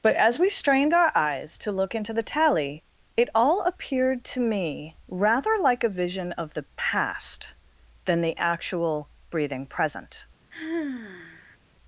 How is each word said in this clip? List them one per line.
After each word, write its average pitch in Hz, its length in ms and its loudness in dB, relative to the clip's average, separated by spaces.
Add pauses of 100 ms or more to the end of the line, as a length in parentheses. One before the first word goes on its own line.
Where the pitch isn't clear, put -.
But 220 120 6
as 240 240 4
we 370 100 4
strained 285 440 2
our 339 220 4
eyes 147 440 0
to 214 120 -4
look 190 220 -2
into 226 200 -4
the 220 100 0
tally, 175 600 0 (320)
it 240 200 2
all 285 300 4
appeared 262 600 0
to - 140 -6
me 165 580 -2 (100)
rather 226 520 2
like 254 240 2
a 233 60 2
vision 180 420 -4
of 160 220 -6
the 147 100 -6 (140)
Past - 760 -4 (520)
than 170 160 2
the 165 160 -2
actual 170 720 -2 (200)
breathing 139 360 -2
Present. - 600 -4 (1600)